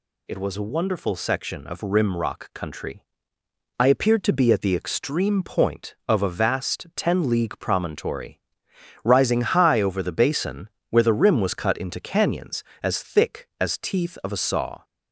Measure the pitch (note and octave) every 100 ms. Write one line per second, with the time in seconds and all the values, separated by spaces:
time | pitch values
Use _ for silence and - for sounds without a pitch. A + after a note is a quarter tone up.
0 | _ _ - G2+ G2 F#2 G#2 D3 F#3+ F3+
1 | A2 F#2 - F#2 - D#2+ C2+ F2 G2+ G#2
2 | G#2+ F2 D2+ C#2 - - D#2 - D#2 -
3 | _ _ _ _ _ _ _ - C3 C#3
4 | G#3 A3 - C3+ A#2+ G#2+ G2+ F2 - -
5 | - D3+ G3 G3+ F3 - G2+ D2 - _
6 | - G#2+ F#2+ F2 A2+ C3 - - - -
7 | - F3+ C#3+ A#2+ A2+ - - F#2+ E2+ D2+
8 | E2+ C#2 B1 - _ _ _ - - -
9 | A2+ B2+ B2+ A#2+ A#2 F3+ E3+ A#2+ G2 F#2
10 | F2 E2+ C3+ D#3 D2+ C2+ G2 _ _ A#2
11 | A2+ G#2+ G3+ C#3 F#2+ - G#2 - F#2 F2+
12 | - G3 F#3 D#2 - - - - F#2 -
13 | - - - - - _ F#3 - - F#3+
14 | F3 - G2 G2+ - F2+ C2 G1+ _ _
15 | _